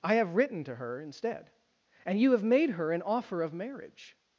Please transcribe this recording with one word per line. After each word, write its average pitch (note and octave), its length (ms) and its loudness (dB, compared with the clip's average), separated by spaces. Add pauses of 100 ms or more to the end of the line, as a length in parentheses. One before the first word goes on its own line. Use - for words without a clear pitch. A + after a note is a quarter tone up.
"I G3 120 4
have G3 200 2
written G#3+ 300 0
to C3 100 -10
her, B2 240 -8
instead." D#3 520 -8 (540)
"And G3 140 0
you C4 120 6
have G#3+ 120 4
made C4 280 4
her E3 200 -2
an E3+ 100 0
offer G3+ 400 -4
of D#3+ 120 -4
marriage!" G#3+ 640 -12 (200)